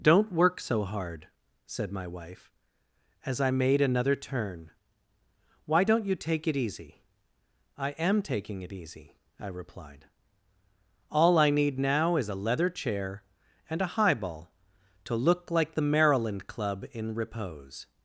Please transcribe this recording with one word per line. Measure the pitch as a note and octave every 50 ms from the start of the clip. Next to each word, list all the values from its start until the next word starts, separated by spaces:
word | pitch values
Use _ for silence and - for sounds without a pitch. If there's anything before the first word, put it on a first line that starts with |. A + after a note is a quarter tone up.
"Don't | B2 D3+ D#3+ G3 G#3+ G#3+
work | F3 E3 F3 F3+ F3+ -
so | - - B2 A2 G#2
hard," | F#2 G#2+ G#2 F#2 F2 E2 D#2+ - - _ _ _ _ _ _ _
said | - - - A2 F#2
my | G2 G2 F#2
wife, | F2 F2 F2 E2 E2 F2+ - - _ _ _ _ _ _ _ _ _ _ _ _ _ _ _ -
as | C#3 B2+ C3
I | C3+ C3
made | B2+ C3 B2+ C3 C3+ C#3+
another | C#3+ C3 B2 B2 B2 C3+ C#3
turn. | C#3 - - C#3 B2+ A2 G2+ F2+ E2 E2 D#2 _ _ _ _ _ _ _ _ _ _ _ _ _ _ _ _ _ _ _
"Why | - D#3 E3+ F#3+
don't | F3+ A3 A#3 G3+
you | G3 F#3+
take | - - E3 E3 D#3 D#3
it | E3 C#3+
easy?" | C#3 B2 G#2+ F2+ - E2 C#2+ - _ _ _ _ _ _ _ _ _ _ _ _ _ _ _ _
"I | - C#3 C#3+
am | C#3+ - E3 F3+ G#3 G#3+
taking | G3 - C3+ G#2 F#2+ - G#2 F#2+
it | F2+ E2+
easy," | G2 F#2 E2 D2+ - D#2 D2 D2+ _ _ _ _ _
I | - A#2
replied. | G2+ F2+ F2+ E2+ - - F#2+ D#2+ D2 C#2+ C#2+ - _ _ _ _ _ _ _ _ _ _ _ _ _ _ _ _ _ _ _ _ _
"All | - D3+ D#3+ F3 F3+
I | D#3+ D3+ D3
need | D3 D3 D3 D3 C3+ B2+
now | C3+ C3+ C#3 D3+ D#3+ E3+ F3
is | D#3 A2+ G#2
a | G2 G2
leather | G2 A2 A#2+ C3+ E3+ F#3
chair | F3+ - - B2 G#2 G2+ G2 F#2+ G2 G2+ _ _ _ _ _ _ _ _ _ _
and | D#3+ E3+
a | F#3+ F3 -
highball | A3+ G#3+ F#3+ D3 A2+ G2+ F2+ D#2+ D#2 E2 _ _ _ _ _ _ _ _ _ _ _ _
to | - A#2+
look | A2+ B2+ D#3+ F3 F3 - -
like | E3+ E3 D#3+ -
the | - D#3
Maryland | D3 D3 D3 D#3 D#3 D3+ C#3+ B2 A2+ A2 G2+ F#2+ -
Club | - - - G#2+ G2+ G2+ F#2+ G2+ -
in | - A2+ A2 A2 A2
repose!" | A2+ A2 A2 - A2+ G#2+ F2+ D#2+ D2 C#2 C2+ - - - _ _ _